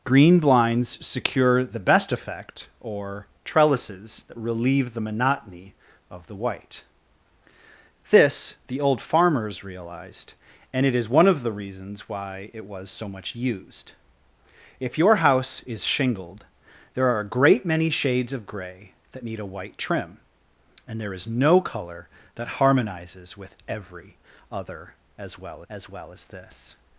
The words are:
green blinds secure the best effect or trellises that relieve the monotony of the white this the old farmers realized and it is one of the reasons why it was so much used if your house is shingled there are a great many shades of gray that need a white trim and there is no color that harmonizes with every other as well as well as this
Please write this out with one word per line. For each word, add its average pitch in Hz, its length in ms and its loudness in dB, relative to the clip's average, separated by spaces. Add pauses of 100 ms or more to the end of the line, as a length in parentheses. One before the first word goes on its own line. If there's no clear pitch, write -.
green 147 360 8
blinds 120 640 2
secure 127 580 2
the 110 160 -8
best 156 320 4
effect - 560 -8 (120)
or 101 480 -8 (180)
trellises 113 800 2
that - 100 -16
relieve 117 560 0
the 113 80 -4
monotony 107 760 -2 (340)
of 90 180 -16
the 107 80 -12
white 101 480 -8 (1300)
this - 460 4 (120)
the 131 140 -6
old 139 180 2
farmers 147 640 0
realized 90 680 -14 (400)
and 131 140 2
it 123 80 2
is 120 120 0
one 151 200 6
of 160 160 2
the 117 80 0
reasons 98 580 -10
why 98 420 -8
it 110 140 -12
was 98 240 -12
so - 180 -8
much 98 280 -10
used 117 580 -6 (840)
if 127 180 -4
your 190 200 6
house 139 500 2
is 113 180 -6
shingled 101 600 -2 (500)
there 127 120 2
are 117 120 2
a 104 80 -6
great 147 360 6
many 160 280 0
shades 127 420 0
of 113 140 -8
gray 95 460 -12 (180)
that 123 120 -14
need 110 160 -8
a 104 60 -8
white 95 320 -10
trim 110 400 -4 (680)
and 113 120 -8
there 104 140 -6
is 90 140 -8
no 139 340 4
color 87 460 -10 (280)
that - 220 -10
harmonizes 98 800 0
with 98 180 -16 (120)
every 92 480 -12 (360)
other 92 440 -12 (240)
as 98 180 -12
well 82 340 -14
as 101 180 -14
well 87 240 -14
as 90 140 -18
this - 500 -18 (240)